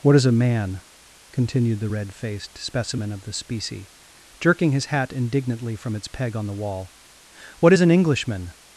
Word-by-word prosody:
What 145 Hz, -1 st, +7 dB
is 140 Hz, -2 st, +7 dB
a 130 Hz, -, +6 dB
man?" 115 Hz, -5 st, +1 dB, 0.5 s
continued 120 Hz, -3 st, 0 dB
the 110 Hz, 0 st, -4 dB
red 105 Hz, -2 st, -6 dB
faced 105 Hz, -3 st, -9 dB
specimen 115 Hz, -4 st, -4 dB
of 100 Hz, -1 st, -10 dB
the 105 Hz, +1 st, -12 dB
specie, 115 Hz, -6 st, -7 dB, 0.5 s
jerking 170 Hz, -2 st, +4 dB
his 135 Hz, -2 st, 0 dB
hat 135 Hz, -3 st, -1 dB
indignantly 125 Hz, -3 st, -3 dB
from 105 Hz, +2 st, -7 dB
its 105 Hz, -1 st, -8 dB
peg 120 Hz, 0 st, -6 dB
on 110 Hz, -1 st, -4 dB
the 100 Hz, -, -6 dB
wall." 95 Hz, -2 st, -8 dB, 0.7 s
What 170 Hz, +2 st, +9 dB
is 190 Hz, -1 st, +8 dB
an 170 Hz, -2 st, +7 dB
Englishman? 120 Hz, -, +2 dB
115 Hz, 180 wpm, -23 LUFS, 105-135 Hz, 0.7 s, What